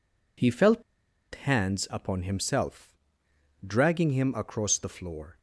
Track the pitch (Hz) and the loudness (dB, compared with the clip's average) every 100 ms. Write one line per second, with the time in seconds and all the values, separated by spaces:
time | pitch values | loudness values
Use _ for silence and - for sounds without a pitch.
0 | _ _ _ - 123 - 202 226 _ _ | _ _ _ 0 0 4 4 4 _ _
1 | _ _ _ - - 127 95 98 - 110 | _ _ _ -8 0 2 2 -2 -4 -8
2 | - 95 92 98 - 135 78 - - _ | -6 -4 -4 -4 -2 -2 -2 -6 -20 _
3 | _ _ _ _ _ _ 95 104 156 170 | _ _ _ _ _ _ -2 2 4 4
4 | 165 131 131 113 101 - 104 - 98 - | 2 2 0 -2 -6 -4 -2 -2 -4 -10
5 | 90 78 78 - | -10 -10 -14 -18